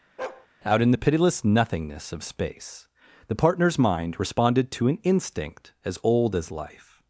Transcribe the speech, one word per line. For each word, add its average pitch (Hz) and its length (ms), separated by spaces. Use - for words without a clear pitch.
Out 107 160
in 120 120
the 123 60
pitiless 156 460
nothingness 85 680
of 78 100
space, - 640
the 107 80
Partners' 175 440
mind 85 400
responded 123 540
to 120 160
an 151 140
instinct - 720
as 92 200
old 117 320
as 82 160
life. - 400